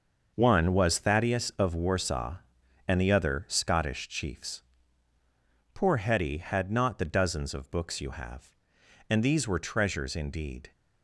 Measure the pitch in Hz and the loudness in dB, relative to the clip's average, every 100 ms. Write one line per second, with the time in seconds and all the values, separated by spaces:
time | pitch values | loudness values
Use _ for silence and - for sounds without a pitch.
0 | _ _ _ - 120 95 85 92 87 - | _ _ _ 4 6 6 6 4 4 2
1 | 104 107 120 120 - - 95 82 87 92 | 2 2 2 0 -4 -2 0 0 0 0
2 | - 64 60 87 _ _ _ _ - 92 | -2 -4 -6 -10 _ _ _ _ -2 2
3 | 95 101 80 69 - - - 82 73 65 | 4 4 2 -2 -2 -4 0 0 0 -6
4 | - - 76 - - - _ _ _ _ | -10 -8 -8 -10 -14 -14 _ _ _ _
5 | _ _ _ _ _ _ _ - 196 135 | _ _ _ _ _ _ _ 0 2 2
6 | 98 113 78 76 - 98 92 113 127 - | 2 0 0 -4 -2 -2 0 0 0 -2
7 | 80 98 92 78 71 76 67 85 82 - | -2 2 2 0 -6 -8 -6 -6 -4 -8
8 | 69 - 60 62 - _ _ _ _ - | -8 -8 -12 -14 -18 _ _ _ _ -20
9 | _ 110 123 156 120 87 - - 101 85 | _ 0 2 0 0 -2 -2 -2 0 -2
10 | 65 85 73 80 73 64 - _ _ _ | -6 -6 -6 -6 -8 -10 -16 _ _ _